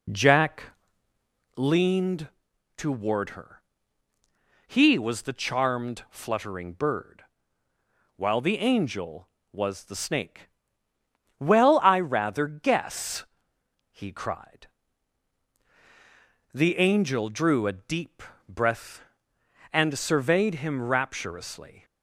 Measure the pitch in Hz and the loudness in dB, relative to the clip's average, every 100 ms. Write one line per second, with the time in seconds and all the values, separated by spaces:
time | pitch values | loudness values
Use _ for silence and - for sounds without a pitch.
0 | - 104 139 143 156 - - _ _ _ | -8 4 6 6 4 -4 -20 _ _ _
1 | _ _ _ _ _ - 135 165 185 185 | _ _ _ _ _ -4 2 4 4 2
2 | 185 175 151 _ _ _ _ - 156 127 | 0 -4 -8 _ _ _ _ -8 -6 -2
3 | 104 104 98 - - - _ _ _ _ | -2 -2 -2 -10 -20 -20 _ _ _ _
4 | _ _ _ _ _ _ _ 240 302 196 | _ _ _ _ _ _ _ 4 6 6
5 | 110 113 - 127 - 123 131 123 120 117 | 0 -4 -6 -8 -4 0 0 0 -6 -10
6 | - - - 110 107 92 87 87 147 107 | -14 -16 -4 -4 -4 -8 -10 -4 -2 -4
7 | - - _ _ _ _ _ _ _ _ | -10 -20 _ _ _ _ _ _ _ _
8 | _ - 98 113 143 214 233 247 139 101 | _ -4 -2 0 0 -2 0 0 0 -4
9 | 85 78 - _ _ 95 101 98 - 95 | -8 -12 -20 _ _ -4 -4 -4 -12 -10
10 | - 147 82 - - _ _ _ _ _ | -4 -4 -4 -16 -20 _ _ _ _ _
11 | _ _ _ _ 143 214 262 311 185 185 | _ _ _ _ 4 6 6 6 4 4
12 | 165 120 104 104 147 151 269 196 - - | 0 0 0 -2 -4 -2 0 0 -2 -10
13 | - - - _ _ _ _ _ _ - | -10 -12 -14 _ _ _ _ _ _ -14
14 | 98 90 117 87 - - - _ _ _ | -12 -8 -8 -8 -12 -20 -20 _ _ _
15 | _ _ _ _ _ _ _ _ _ - | _ _ _ _ _ _ _ _ _ -20
16 | - _ _ _ _ 127 165 - 185 208 | -20 _ _ _ _ 0 2 4 2 2
17 | 160 131 107 107 165 139 101 95 - 165 | 2 -2 -2 0 2 2 0 -4 -6 -6
18 | 160 _ - - - 95 117 117 - - | -6 _ -20 -20 -18 0 0 0 -12 -20
19 | - _ _ _ _ _ - 156 156 139 | -20 _ _ _ _ _ -4 0 0 -2
20 | - 156 127 175 214 160 156 135 120 127 | -2 0 2 2 0 -4 -6 -6 -2 -2
21 | 135 - 92 87 - - 73 90 _ _ | -2 -8 -10 -10 -14 -16 -20 -20 _ _